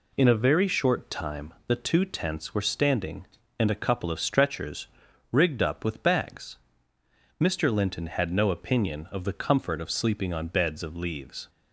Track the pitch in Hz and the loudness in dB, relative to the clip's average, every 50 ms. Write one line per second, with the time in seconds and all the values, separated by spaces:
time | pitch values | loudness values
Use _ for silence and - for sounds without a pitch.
0 | _ _ _ - 131 123 117 107 117 127 147 175 202 185 - - - 127 123 - | _ _ _ 4 6 6 6 6 4 4 4 4 2 0 0 0 2 2 0 0
1 | - _ - - 87 76 76 73 73 73 - _ _ - 123 - - - - 175 | -4 _ -8 -6 -4 -4 -4 -6 -8 -10 -14 _ _ -4 -4 -2 0 0 0 0
2 | 190 190 - - - 80 78 78 - - - 107 98 - - - 143 143 139 107 | 0 0 -4 -6 -4 -4 -4 -4 -8 -4 -4 -4 -2 -2 -2 0 2 2 2 0
3 | 92 78 82 85 87 _ _ _ _ _ _ - 113 104 104 - - - 123 - | -2 -6 -8 -10 -14 _ _ _ _ _ _ 0 2 2 2 0 0 0 0 0
4 | - 85 82 - - - - - 139 139 - - - 73 73 - - _ _ _ | 0 -4 -4 -2 -4 0 2 2 2 2 0 -8 -8 -8 -8 -12 -14 _ _ _
5 | _ _ _ _ _ _ - 131 175 175 143 107 95 76 - - - 110 - - | _ _ _ _ _ _ 2 2 2 2 2 0 0 0 0 -2 -4 -4 -4 0
6 | _ 170 180 147 - - - - - - - _ _ _ _ _ _ _ _ _ | _ 0 0 0 -2 -6 -12 -16 -16 -16 -18 _ _ _ _ _ _ _ _ _
7 | _ _ _ _ _ _ _ _ 156 185 - - - 135 110 104 98 95 - - | _ _ _ _ _ _ _ _ 2 2 2 2 2 2 4 4 2 0 0 -4
8 | 85 82 - - 90 82 87 101 107 101 90 - - - 127 123 104 85 73 76 | -8 -4 -2 -2 0 2 2 2 2 2 0 -2 -2 0 2 2 2 0 -2 -6
9 | 85 - - 95 90 101 92 _ - - 143 135 - - 82 78 80 - - - | -8 -8 -8 -4 -4 -4 -4 _ 0 2 2 2 2 -2 -4 -4 -4 -6 -4 0
10 | - 113 107 - 98 90 85 80 82 82 - 95 87 80 76 - 87 78 82 85 | 0 0 0 0 -2 -2 -2 -2 -4 0 0 0 0 0 -2 -6 -8 -8 -6 -4
11 | 87 87 80 71 65 65 - - - _ _ _ _ _ | -4 -4 -4 -6 -10 -12 -14 -16 -16 _ _ _ _ _